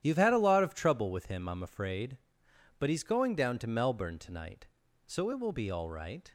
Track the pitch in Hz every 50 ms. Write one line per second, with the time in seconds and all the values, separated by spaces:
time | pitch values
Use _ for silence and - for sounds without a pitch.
0 | - 147 160 160 196 233 247 233 208 196 190 196 190 165 - - - 165 143 117
1 | 107 95 92 92 - - 98 90 90 87 87 90 90 - - - 101 95 92 95
2 | 113 131 131 - _ _ _ _ _ _ _ - - - _ _ - 143 165 156
3 | - - 220 247 262 254 214 151 135 123 123 117 - 117 113 117 120 131 123 101
4 | 95 85 82 80 - - 87 82 80 85 98 - - - _ _ _ _ _ _
5 | _ - - - 185 226 269 262 240 220 170 135 107 98 90 85 82 82 80 80
6 | 80 82 113 170 - -